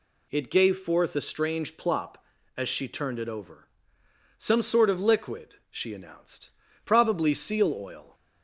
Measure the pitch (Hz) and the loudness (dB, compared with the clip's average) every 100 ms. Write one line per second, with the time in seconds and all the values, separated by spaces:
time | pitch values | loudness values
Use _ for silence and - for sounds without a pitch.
0 | _ _ _ 147 131 185 190 185 - 170 | _ _ _ -6 0 4 4 2 0 2
1 | 175 147 - - 156 160 151 - 170 135 | 2 0 -4 -2 -2 -2 -6 -4 -2 -2
2 | 85 - _ _ _ - 127 - 131 - | -4 -16 _ _ _ -6 -2 -2 -4 -4
3 | 143 120 113 110 87 78 _ _ _ _ | -4 -4 -6 -6 -10 -20 _ _ _ _
4 | _ _ _ _ - 233 220 233 214 180 | _ _ _ _ 0 2 4 4 4 4
5 | 208 214 - 101 76 - _ - 120 98 | 2 2 0 -12 -12 -20 _ -10 -8 -10
6 | 85 - - - - _ _ _ - 226 | -14 -20 -18 -18 -18 _ _ _ 2 4
7 | 220 180 156 143 - 214 190 107 95 78 | 4 2 0 2 0 2 0 0 -8 -14
8 | 73 _ _ _ | -18 _ _ _